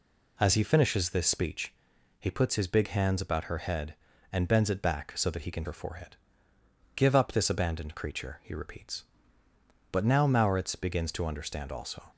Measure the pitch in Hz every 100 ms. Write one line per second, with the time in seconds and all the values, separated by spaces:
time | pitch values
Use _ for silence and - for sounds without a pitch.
0 | _ _ _ - 101 107 104 156 139 98
1 | 90 92 - - 80 - - _ _ _
2 | _ _ 98 - 131 - 92 110 104 101
3 | 98 92 92 80 - 85 - 80 73 -
4 | _ _ _ 95 87 113 104 95 87 73
5 | - - 92 82 82 85 78 - - 82
6 | 87 - _ _ _ _ _ _ _ -
7 | 135 135 127 110 - 92 85 82 76 -
8 | 78 - 65 - - 80 - - - -
9 | _ _ _ _ _ _ _ _ _ 92
10 | 107 139 147 123 107 92 - - 92 87
11 | 82 - 82 76 - 78 71 64 - -
12 | -